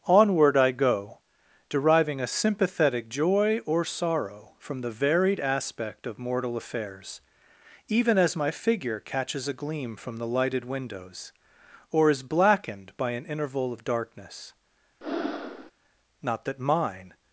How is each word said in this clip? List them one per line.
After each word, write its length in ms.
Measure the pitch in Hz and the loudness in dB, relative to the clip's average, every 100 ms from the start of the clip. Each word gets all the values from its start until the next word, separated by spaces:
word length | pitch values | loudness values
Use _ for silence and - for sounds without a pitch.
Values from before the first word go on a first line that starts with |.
| - | 6
Onward 500 | 185 214 175 147 139 | 6 8 6 6 6
I 140 | 131 | 4
go, 480 | 123 131 104 101 - _ _ _ _ _ | 4 2 2 -4 -18 _ _ _ _ _
deriving 520 | 143 151 160 151 139 | 2 6 6 4 -2
a 60 | 123 | -4
sympathetic 840 | - 214 208 185 - 151 120 113 | -2 -2 0 -2 2 2 2 -6
joy 500 | 127 165 196 208 226 | -2 0 2 2 0
or 180 | 190 165 | 0 -2
sorrow 680 | 165 - 170 160 101 104 107 _ | -2 -4 -2 -2 -4 -10 -20 _
from 240 | - 131 | -10 -6
the 120 | 123 | -6
varied 480 | 110 139 165 190 185 | 0 2 4 2 0
aspect 680 | 139 135 - - 110 - 123 | -2 -2 -4 -8 -8 -6 -10
of 140 | 107 | -8
mortal 360 | 123 127 123 120 | -4 -2 -2 -6
affairs, 640 | - 120 104 95 92 - _ _ _ _ - - - | -6 -6 -6 -10 -16 -18 _ _ _ _ -20 -20 -2
even 280 | 214 240 202 | 0 4 4
as 200 | 170 165 | 4 2
my 160 | 147 | -2
figure 480 | - - 226 127 107 | 0 0 0 -2 -6
catches 480 | - 135 127 147 127 | -4 -4 -4 -6 -6
a 40 | |
gleam 440 | 131 147 156 123 104 | -6 -6 -6 -6 -8
from 200 | - 113 | -10 -6
the 100 | 117 | -2
lighted 380 | 123 131 131 | 0 0 -2
windows, 680 | 123 131 127 98 92 92 - _ _ _ - - _ | -4 -8 -8 -12 -14 -16 -18 _ _ _ -20 -20 _
or 200 | 160 156 | 4 4
is 120 | 139 | 4
blackened 680 | 127 160 196 196 - 101 95 - | -2 2 4 4 -2 -14 -16 -4
by 140 | 123 | -4
an 160 | 120 - | -4 -6
interval 460 | 151 143 135 127 | -6 -4 -2 -4
of 100 | 113 | -4
darkness. 680 | 110 117 113 - 92 - - _ _ _ _ _ - - - - - - - _ _ _ _ _ | -2 -2 -2 -12 -18 -18 -20 _ _ _ _ _ -6 -4 -4 -6 -12 -14 -20 _ _ _ _ _
Not 220 | 139 113 | -6 -4
that 140 | - 131 | -6 -4
mine 540 | 135 160 131 95 92 _ _ | 0 0 0 -6 -18 _ _